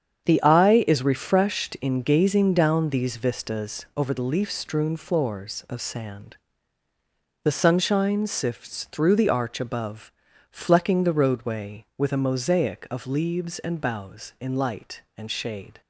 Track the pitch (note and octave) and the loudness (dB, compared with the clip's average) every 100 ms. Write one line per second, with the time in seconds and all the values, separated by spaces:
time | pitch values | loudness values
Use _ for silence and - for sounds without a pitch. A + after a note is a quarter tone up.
0 | _ _ - D#3+ D3 D#3+ G3 A3+ - D3 | _ _ 2 4 6 8 8 6 4 2
1 | C3+ C3 - F#3+ G3+ - - - C#3 C3 | 2 -2 2 2 2 -2 -8 -6 -2 -2
2 | B2 D3+ F#3+ G3+ G3 F3 D#3 D#3+ D#3+ C3+ | 2 4 4 4 4 4 4 2 2 0
3 | B2 A2+ B2 - - A2 G#2+ - - - | -2 -2 -2 -2 -6 -6 -6 -10 -10 -6
4 | C3+ B2+ B2+ E3 G#3 - - D3+ D#3 D#3+ | -2 -2 -2 -2 -2 -6 -4 -2 -2 -4
5 | - E3+ B2+ G2+ G#2 - - B2 - A#2+ | -2 0 0 -4 -10 -14 -10 -10 -8 -8
6 | A2 G2+ A2+ - _ _ _ _ _ _ | -8 -12 -16 -20 _ _ _ _ _ _
7 | _ _ _ _ D3+ - E3+ F3+ - G3 | _ _ _ _ -4 2 2 2 2 0
8 | G3 G3+ G#3 - B2 A#2 - - - - | 0 -2 -4 -4 -4 -6 -14 -14 -12 0
9 | D#3+ G#3 G#3+ B2 A#2 - A#2+ A#2+ G#2+ A2 | 2 4 2 0 -2 -6 -6 -4 -6 -10
10 | - _ _ _ _ - - F3 F3 F3+ | -18 _ _ _ _ -12 2 4 4 2
11 | F3 D3+ C3+ B2 A#2 A2 G2+ G#2 _ - | 2 2 2 2 -2 -6 -8 -12 _ -4
12 | C#3 C#3 C3 C3 B2 F3+ B2 F#2 - B2+ | -2 0 0 -2 0 2 0 -4 -8 -8
13 | B2+ C#3+ E3+ F3 E3+ - E3 E3 C3 A2 | -4 -2 -2 -4 -6 -8 -6 -4 -4 -4
14 | G2 A2 - _ C3 C3 C3 G#2+ - - | -10 -16 -18 _ -4 -2 -2 -4 -14 -20
15 | _ - A2 - A#2+ G#2 F2+ - | _ -16 -10 -8 -6 -8 -12 -20